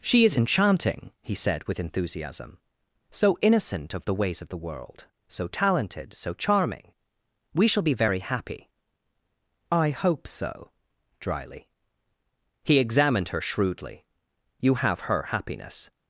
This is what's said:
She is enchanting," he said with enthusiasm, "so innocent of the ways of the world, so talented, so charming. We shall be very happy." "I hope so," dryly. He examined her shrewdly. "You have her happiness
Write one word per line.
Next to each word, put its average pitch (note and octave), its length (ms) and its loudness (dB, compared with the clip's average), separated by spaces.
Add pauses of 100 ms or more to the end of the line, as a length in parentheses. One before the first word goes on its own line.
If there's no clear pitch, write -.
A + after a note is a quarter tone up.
She A#3 220 6
is F3 100 4
enchanting," A#2+ 760 2 (100)
he G2+ 140 -4
said D#2+ 300 -2
with - 140 -2
enthusiasm, E2 800 -4 (540)
"so - 300 2
innocent G3+ 520 2
of F2 120 -6
the G2+ 80 0
ways F#2+ 280 0
of F2 60 -10
the E2 160 -8
world, C#2+ 440 -12 (200)
so - 220 -4
talented, C3+ 640 -2
so F2 200 -6
charming. F3+ 600 -2 (600)
We G3 140 4
shall G3 160 2
be B2 220 2
very F#2+ 160 2
happy." - 500 -8 (1000)
"I E3 180 2
hope D3+ 380 0
so," - 440 -6 (480)
dryly. C#2+ 480 -8 (960)
He D3 140 4
examined A#2+ 520 2
her D#2+ 120 -4
shrewdly. E2+ 640 -2 (540)
"You B2+ 160 4
have A2 360 -2
her D#2+ 120 0
happiness - 680 -8 (200)